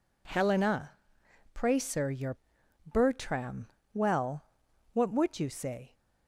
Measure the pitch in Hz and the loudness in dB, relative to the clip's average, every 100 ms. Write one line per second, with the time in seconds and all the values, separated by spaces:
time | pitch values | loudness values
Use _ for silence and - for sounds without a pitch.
0 | _ _ - 180 202 190 202 160 147 _ | _ _ -4 0 4 4 2 0 -6 _
1 | _ _ _ - - - 233 269 - 160 | _ _ _ -20 -16 -2 2 2 0 -2
2 | 139 135 135 127 _ _ _ _ 156 220 | -2 -2 -6 -6 _ _ _ _ -2 2
3 | 254 262 - 139 123 131 117 _ _ 208 | 2 2 -4 -4 -4 -8 -12 _ _ 0
4 | 208 165 127 147 _ _ _ _ _ 233 | 2 2 0 -6 _ _ _ _ _ 0
5 | 233 226 339 - 143 - 135 120 127 _ | 2 2 0 0 -4 -4 -8 -8 -14 _
6 | _ _ | _ _